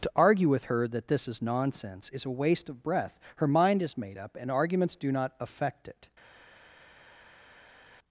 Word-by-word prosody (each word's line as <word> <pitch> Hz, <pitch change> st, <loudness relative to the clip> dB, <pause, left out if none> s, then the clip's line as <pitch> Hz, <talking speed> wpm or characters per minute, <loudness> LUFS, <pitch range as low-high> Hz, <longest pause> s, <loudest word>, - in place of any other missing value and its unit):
To -, -, -2 dB
argue 190 Hz, -5 st, +7 dB
with 135 Hz, -3 st, +2 dB
her 120 Hz, -1 st, 0 dB
that 115 Hz, -1 st, -6 dB
this 140 Hz, -3 st, 0 dB
is 120 Hz, -1 st, -6 dB
nonsense 115 Hz, -5 st, -3 dB
is 135 Hz, 0 st, -6 dB
a -, -, -5 dB
waste 150 Hz, +6 st, +1 dB
of 130 Hz, -5 st, -13 dB
breath, 165 Hz, +7 st, -3 dB, 0.2 s
her 155 Hz, -, 0 dB
mind 180 Hz, +6 st, +5 dB
is 155 Hz, -, -5 dB
made 100 Hz, -6 st, -8 dB
up, 100 Hz, +2 st, -14 dB
and 125 Hz, +2 st, -7 dB
arguments 170 Hz, +6 st, +1 dB
do 140 Hz, -3 st, -3 dB
not 130 Hz, 0 st, -2 dB
affect 120 Hz, -, -6 dB
it. -, -, -19 dB
135 Hz, 180 wpm, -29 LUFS, 120-160 Hz, 0.2 s, argue